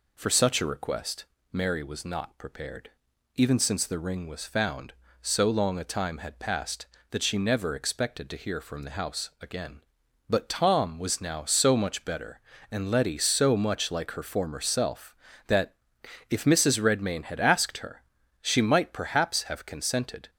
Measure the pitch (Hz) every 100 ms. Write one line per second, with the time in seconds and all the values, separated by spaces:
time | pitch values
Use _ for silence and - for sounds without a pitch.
0 | _ _ 104 - 80 - 80 67 - 60
1 | - - - _ _ 92 92 85 71 78
2 | 90 85 76 _ 78 - 76 - - _
3 | _ _ _ - 127 123 - 95 - 87
4 | 87 92 82 73 - 107 107 67 65 -
5 | _ _ - - 104 110 98 90 82 107
6 | 92 80 85 - - 85 - - - _
7 | _ 104 - 104 101 123 87 69 - -
8 | 120 - 69 78 101 82 - 73 69 78
9 | 82 - - _ - 90 82 73 _ _
10 | _ _ - 107 - - 175 180 95 80
11 | 92 - 87 78 78 - 135 127 98 -
12 | - 82 - - _ - - 104 95 120
13 | 110 76 - - 135 107 104 98 - 85
14 | 85 - - 104 85 71 - - 104 -
15 | - _ - - - 101 90 _ _ _
16 | - - _ 113 139 160 151 110 110 104
17 | 98 82 - 85 139 180 - - - -
18 | _ _ _ _ - - 107 160 - -
19 | 90 - - - - - - 76 - 123
20 | 123 - -